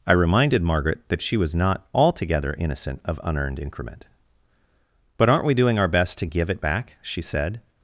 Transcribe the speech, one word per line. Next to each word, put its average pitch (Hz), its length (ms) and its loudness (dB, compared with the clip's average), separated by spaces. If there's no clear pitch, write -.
I 95 60 4
reminded 95 500 4
Margaret 80 460 0
that 85 120 -2
she - 160 -4
was 82 160 0
not 92 400 0
altogether 80 640 0
innocent 73 480 -6
of 82 180 -4
unearned 71 360 -2
increment. 71 500 -10
"But 113 120 4
aren't 139 180 2
we 139 80 2
doing 120 220 4
our 95 120 2
best 87 300 2
to 90 80 -4
give 85 260 -2
it - 100 -4
back?" 87 420 -4
she - 200 -8
said. 82 400 -4